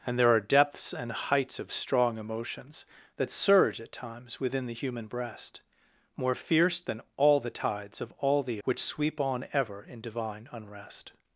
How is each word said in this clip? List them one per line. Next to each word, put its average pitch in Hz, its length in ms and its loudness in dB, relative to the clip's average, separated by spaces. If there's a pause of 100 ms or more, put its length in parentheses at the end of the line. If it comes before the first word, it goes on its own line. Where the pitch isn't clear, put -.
And 123 120 -2
there 120 160 6
are 110 60 6
depths 139 540 2
and 120 180 -6
heights - 480 -2
of 101 120 -8
strong 123 460 2
emotions 117 680 -8 (320)
That 131 120 0
surge 160 500 4
at 113 120 -12
times 120 480 -12
within 131 260 0
the 117 80 -4
human 120 320 -4
breast, 117 560 -8 (560)
More 127 160 2
fierce 170 480 2
than 113 200 -6 (160)
all 147 220 6
the 120 120 -4
tides 104 500 -4
of 117 120 -6
all 143 280 2
the 120 220 -4
Which 127 180 0
sweep - 380 0
on 131 320 -2
ever 107 320 -2
in 131 160 -14
divine 110 540 -6
unrest. 104 580 -12 (240)